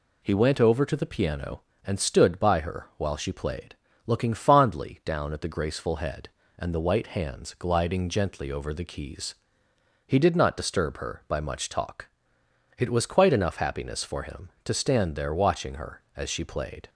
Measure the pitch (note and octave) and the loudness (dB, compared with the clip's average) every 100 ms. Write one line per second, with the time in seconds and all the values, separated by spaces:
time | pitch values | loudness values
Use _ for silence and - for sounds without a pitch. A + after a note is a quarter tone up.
0 | _ _ - G2+ B2 C#3 A2+ A#2 C#3+ D3+ | _ _ -2 4 4 6 4 4 0 -2
1 | D#3+ - E2+ C#2+ C2+ - _ _ - G2 | -4 -2 -2 -2 -8 -12 _ _ -6 -4
2 | - - A2 E2+ G#2+ F2 D#2 - - _ | 2 6 4 6 4 4 0 -10 -14 _
3 | D2+ D2 - - C#2+ - - - _ _ | -4 -4 -6 -4 -6 -6 -12 -20 _ _
4 | - A#2 A#2 A2 - C#3+ C3 D2 A#1+ - | -2 0 0 0 6 8 6 0 -10 -8
5 | - D#2 D2 D2+ E2+ D#2+ D2+ - F2 D#2+ | -4 -2 -2 -4 -6 -4 -4 -4 -4 -2
6 | D2 C2 - _ _ - F2 E2 E2 G#2 | -4 -8 -16 _ _ -8 -4 0 2 0
7 | - G#2+ D2+ A#1+ B1 - F2 E2+ E2+ F#2 | 0 -4 -4 -8 -14 -8 0 2 2 -2
8 | F2+ G#2 G2 - C#2 C#2 C#2+ D2+ F2 - | -2 0 -2 -4 -6 -6 -6 -6 -8 -8
9 | C#2 - - - _ _ _ _ _ _ | -10 -10 -12 -12 _ _ _ _ _ _
10 | _ C3+ E3+ E3+ A2+ - - - D#2 - | _ 4 4 4 2 2 -2 -2 -2 -4
11 | B1 - _ D#2 D2+ - - - - - | -10 -10 _ -4 -2 -6 -4 -4 -6 -10
12 | - _ _ _ _ _ _ - B2 A#2+ | -20 _ _ _ _ _ _ -6 0 0
13 | - - F#3+ B2 E2+ - C#2+ D2 C2 A1 | 2 4 6 6 0 -2 -4 -4 -8 -8
14 | - D2 - - F#2+ _ - A2 - B2+ | -6 -8 -8 -12 -16 _ -6 -2 2 2
15 | F2+ C#2+ C#2+ D#2+ G2 - C#2 C2+ - - | 0 -2 -2 2 2 2 -6 -8 -12 -14
16 | _ - C#2 - - D2+ C2 - - | _ -8 -6 -6 -6 -6 -8 -10 -18